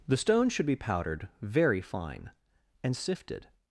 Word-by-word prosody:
The 130 -2 +4
stone 230 - +5
should 240 - 0
be 140 -2 +2
powdered 85 -4 -4
very 105 - +3
fine 85 -7 -9 0.5
and 125 -1 0
sifted. 185 -2 -5
125 Hz, 145 wpm, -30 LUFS, -, 0.5 s, stone